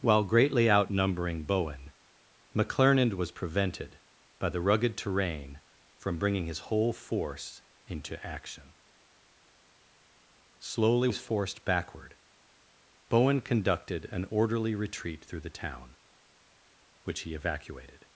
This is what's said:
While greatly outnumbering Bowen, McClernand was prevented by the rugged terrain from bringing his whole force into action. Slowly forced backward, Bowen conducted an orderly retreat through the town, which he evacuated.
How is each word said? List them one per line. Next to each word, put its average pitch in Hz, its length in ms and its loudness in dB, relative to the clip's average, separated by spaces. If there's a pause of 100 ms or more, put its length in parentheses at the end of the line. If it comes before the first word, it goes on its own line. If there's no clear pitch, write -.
While 107 220 6
greatly 117 440 4
outnumbering 95 760 2
Bowen, 76 480 -2 (640)
McClernand 131 580 4
was 90 180 -2
prevented 90 680 -4 (400)
by 92 100 0
the 85 100 -2
rugged 107 380 2
terrain 80 640 -4 (360)
from 87 220 -4
bringing 98 300 0
his 82 120 -6
whole 110 320 0
force 82 720 -6 (240)
into 80 400 -8
action. 76 480 -12 (1800)
Slowly 120 540 2
forced - 540 -4
backward, 87 500 -2 (920)
Bowen 131 320 4
conducted 90 640 0
an 95 260 -4
orderly 113 420 0
retreat 95 500 -6
through 80 180 -10
the 78 100 -10
town, 64 460 -12 (1040)
which 87 160 -6
he 82 160 -8
evacuated. 73 800 -8